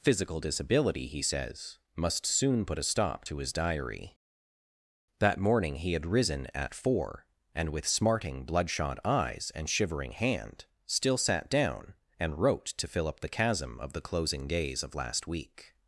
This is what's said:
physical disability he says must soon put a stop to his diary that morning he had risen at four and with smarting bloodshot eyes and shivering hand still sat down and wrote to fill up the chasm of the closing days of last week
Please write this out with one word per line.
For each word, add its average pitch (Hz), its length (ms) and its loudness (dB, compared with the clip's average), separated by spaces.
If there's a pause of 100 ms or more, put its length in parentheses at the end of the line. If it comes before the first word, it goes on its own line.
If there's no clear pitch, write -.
physical 90 380 4
disability 80 640 2
he 71 160 -6
says - 560 -4 (180)
must 85 300 0
soon 123 400 4
put - 140 -2
a - 40 -2
stop - 400 0
to 73 160 -6
his 67 140 -4
diary 71 640 -2 (1040)
that 104 220 4
morning 98 340 4
he 85 180 -2
had 80 140 0
risen 85 480 2
at 71 180 -4
four 92 540 -2 (280)
and 80 160 0
with 76 180 -2
smarting 90 560 2
bloodshot 80 640 0
eyes 87 480 0
and 78 160 -4
shivering 76 420 0
hand 101 540 -4 (180)
still - 320 2
sat 92 320 0
down 82 460 0 (240)
and 80 180 0
wrote 101 300 2 (120)
to - 100 -6
fill 82 180 0
up 78 140 -6
the - 80 -4
chasm 78 500 -2
of 69 140 -8
the 80 80 -6
closing 78 480 -2
days 76 340 -2
of - 140 -10
last 62 320 -4
week - 460 -8 (140)